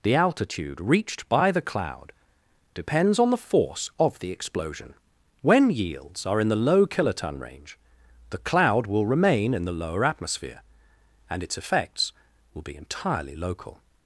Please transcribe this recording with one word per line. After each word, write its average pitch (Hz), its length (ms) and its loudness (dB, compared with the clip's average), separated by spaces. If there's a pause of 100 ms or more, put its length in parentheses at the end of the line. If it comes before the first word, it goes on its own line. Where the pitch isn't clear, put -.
The 110 120 4
altitude 101 640 -2
reached 151 480 0
by 165 220 4
the 175 100 0
cloud 69 500 -8 (640)
depends 175 460 2
on 240 100 6
the 247 140 0
force 82 560 0
of 160 180 2
the 90 140 -8
explosion. 80 640 -8 (480)
When 247 260 6
yields 85 560 -4
are 101 140 2
in 110 100 4
the 107 60 4
low 160 320 4
kiloton 90 520 -2
range, 65 380 -16 (540)
the 104 80 -8
cloud 123 480 2
will 104 180 0
remain 131 480 2
in 87 120 -2
the 90 60 -4
lower 85 320 -4
atmosphere 80 600 -6 (640)
and 90 140 -6
its - 140 -8
effects - 560 -4 (400)
will 78 100 -12
be 73 120 -12
entirely 73 600 -6
local. 90 480 -8 (220)